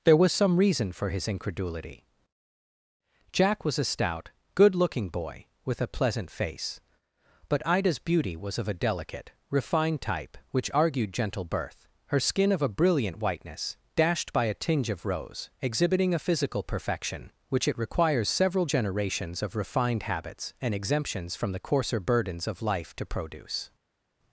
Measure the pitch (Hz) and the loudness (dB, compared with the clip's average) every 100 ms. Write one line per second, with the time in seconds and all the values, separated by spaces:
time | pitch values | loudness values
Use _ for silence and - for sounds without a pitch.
0 | - 156 180 - 202 175 202 165 101 - | 8 8 6 6 4 6 4 4 -2 -2
1 | 101 92 - 95 - 90 92 82 - - | -2 -2 -2 -4 -4 -4 -4 -4 -8 -14
2 | _ _ _ _ _ _ _ _ _ _ | _ _ _ _ _ _ _ _ _ _
3 | _ _ _ - 190 208 156 139 131 - | _ _ _ 2 2 2 -2 -2 -2 0
4 | 95 82 - _ _ - 202 185 175 - | -2 -2 -10 _ _ 6 6 6 0 0
5 | 95 87 78 64 - _ - 123 123 - | -4 -4 -6 -10 -18 _ -6 -2 -4 0
6 | 127 110 87 - 90 76 - - _ _ | 0 0 -8 -6 -6 -4 -10 -10 _ _
7 | _ _ _ _ - 143 160 180 185 151 | _ _ _ _ -2 -2 2 2 2 0
8 | - 170 98 80 98 95 104 92 120 92 | 2 2 2 -4 -4 -4 -4 0 0 0
9 | - 135 - _ _ 139 - 160 160 156 | -4 -10 -12 _ _ -2 2 0 2 0
10 | - 85 67 - _ 135 - 143 165 131 | -2 -4 -4 -16 _ -2 0 2 2 2
11 | 104 90 104 104 85 92 69 - _ _ | -2 0 -2 -2 -2 -2 -4 -12 _ _
12 | _ 143 - - 196 185 139 101 180 165 | _ 0 0 2 2 4 0 2 4 4
13 | 104 82 107 87 80 76 - - _ - | 0 -2 -2 -2 -8 -8 -10 -10 _ 2
14 | 160 170 - 131 117 107 - 156 110 95 | 2 0 0 0 0 0 0 0 0 -2
15 | 101 87 62 - - _ 131 113 170 180 | -2 -4 -4 -12 -14 _ -4 0 2 2
16 | 185 170 - 170 139 107 - 95 - 87 | 2 0 0 0 0 -2 -2 -4 -2 -4
17 | - 78 - _ _ 131 - 143 113 - | -6 -8 -12 _ _ 0 0 -2 -2 0
18 | 165 139 107 - 185 185 165 135 104 95 | 2 2 0 2 2 2 0 0 0 0
19 | 101 - 85 87 98 110 95 135 123 113 | -2 -4 -6 -6 -4 -4 -2 0 0 0
20 | - 85 - - - _ 127 101 98 147 | -2 -4 -4 -12 -14 _ -4 -2 -2 -2
21 | 147 101 87 - 107 92 - 139 120 117 | -2 -6 -8 -4 -4 -4 0 0 0 -2
22 | 90 120 95 87 110 95 110 95 82 - | 2 0 0 -4 -6 -4 -2 -2 -6 -10
23 | - - 80 78 - - - _ _ _ | -4 -4 -4 -12 -10 -10 -10 _ _ _
24 | _ _ _ | _ _ _